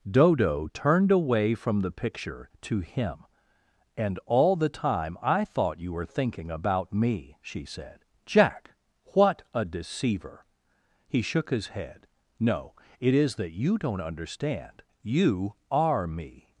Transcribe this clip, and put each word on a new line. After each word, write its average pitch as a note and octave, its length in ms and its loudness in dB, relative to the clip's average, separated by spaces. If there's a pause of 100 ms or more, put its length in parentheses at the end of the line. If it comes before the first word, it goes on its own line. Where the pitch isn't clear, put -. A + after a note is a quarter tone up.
Dodo G#2 640 4
turned F#3 380 4
away A#2+ 420 2
from G#2+ 280 0
the F#2 100 -2
picture D2+ 580 -8 (120)
to A2 180 -2
him. F#2+ 460 -6 (720)
"And G2+ 300 -2
all D3+ 300 4
the D#3 140 0
time F2+ 520 -4
I E3+ 240 0
thought F#2 340 -2
you F2 140 -6
were E2+ 120 -4
thinking G#2 440 -4
about F#2 420 -2
me!" G2+ 500 -2
she - 240 -10
said. - 340 -14 (260)
"Jack, - 460 2 (420)
what F#3+ 300 4 (100)
a A2 120 0
deceiver!" E2+ 800 -6 (640)
He B2 140 0
shook - 280 -4
his A2+ 180 -4
head. - 400 -12 (320)
"No: A2+ 340 0 (260)
it B2+ 140 2
is C#3 220 2
that F2 160 -6
you C3+ 260 -2
don't A2 240 -2
understand. E2 840 -8 (200)
You G#2 520 0 (140)
are C#3 380 0
me. D#2+ 420 -10 (120)